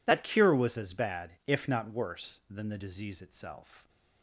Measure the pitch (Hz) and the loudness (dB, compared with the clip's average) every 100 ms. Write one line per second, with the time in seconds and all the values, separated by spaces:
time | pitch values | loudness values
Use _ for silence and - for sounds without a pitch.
0 | - 156 - 220 202 139 120 117 98 90 | 4 2 4 6 8 8 2 0 -8 -2
1 | 110 87 85 - - 139 - 120 107 110 | -2 -2 -8 -10 -2 0 0 -2 -2 -4
2 | 98 85 - - _ 101 107 104 95 92 | -6 -6 -14 -16 _ -8 -6 -6 -8 -8
3 | 104 95 90 - 85 73 - - _ _ | -10 -10 -14 -14 -12 -14 -18 -20 _ _
4 | _ _ | _ _